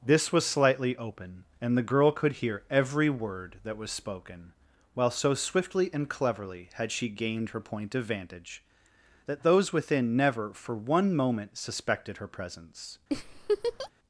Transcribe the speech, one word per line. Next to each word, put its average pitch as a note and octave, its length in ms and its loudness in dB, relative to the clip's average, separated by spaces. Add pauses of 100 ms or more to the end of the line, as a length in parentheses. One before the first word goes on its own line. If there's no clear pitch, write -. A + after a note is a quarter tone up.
This D3 300 4
was E3 140 4
slightly C3 500 2
open, F#2 460 -12 (180)
and A#2+ 160 2
the B2 60 2
girl C#3 280 6
could C#3+ 220 0
hear A2 380 -4
every C#3 360 2
word G2+ 560 -4
that G#2+ 140 -6
was G#2+ 140 -8
spoken, F2+ 600 -10 (440)
while B2 160 4
so C#3 240 2
swiftly F#3 580 0
and D3 160 -2
cleverly G2 640 -4
had A2 180 -4
she - 160 -4
gained A2+ 420 -4
her A2+ 120 -6
point G#2 320 -8
of C3 100 -2
vantage, F#2 600 -8 (640)
that C#3+ 160 -6
those F3+ 300 6
within C3 420 2
never A#2 380 2
for - 240 -8
one E3 360 2
moment B2 440 0
suspected - 640 -4
her G2+ 100 -10
presence. - 720 -14 (1120)